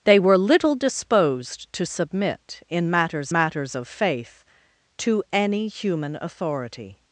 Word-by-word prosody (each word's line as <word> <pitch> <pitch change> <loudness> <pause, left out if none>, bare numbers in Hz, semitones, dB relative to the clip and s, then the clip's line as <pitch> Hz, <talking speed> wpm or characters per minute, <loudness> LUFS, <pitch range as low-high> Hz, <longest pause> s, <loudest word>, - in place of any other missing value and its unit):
They 205 -1 +9
were 195 0 +7
little 300 - +4
disposed 200 - 0
to 180 - -3
submit, 190 +3 -4
in 170 0 -1
matters 165 -4 0
matters 155 -5 0
of 125 -2 -7
faith, 145 - -3 0.5
to 220 -4 0
any 205 +2 0
human 165 -9 -4
authority. 130 - -7
175 Hz, 125 wpm, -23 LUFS, 145-205 Hz, 0.5 s, They